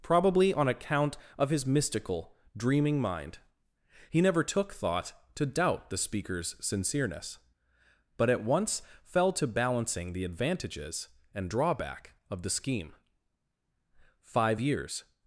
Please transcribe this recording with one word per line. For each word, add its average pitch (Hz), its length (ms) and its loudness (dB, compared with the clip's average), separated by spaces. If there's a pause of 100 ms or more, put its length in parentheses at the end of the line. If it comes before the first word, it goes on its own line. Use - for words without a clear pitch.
Probably 185 520 4
on 147 140 2
account 143 500 0 (200)
of 139 120 2
his 143 160 0
mystical, 131 720 0 (200)
dreaming 143 440 2
mind, 85 400 -4 (720)
he 160 120 4
never 175 220 4
took - 300 -2
thought 87 400 -2 (220)
to 151 100 0
doubt 143 440 -2
the 95 80 -6
speaker's 92 580 -4
sincereness, 104 840 -4 (800)
but 117 120 4
at 120 140 2
once 160 380 0 (220)
fell 180 300 2
to 151 140 0
balancing 113 680 -2
the 92 120 -4
advantages 87 840 -6 (240)
and 95 160 -6
drawback 113 640 -2 (140)
of 90 140 -8
the 98 60 -4
scheme. 104 460 -4 (1200)
Five 113 420 0
years 117 440 -4 (220)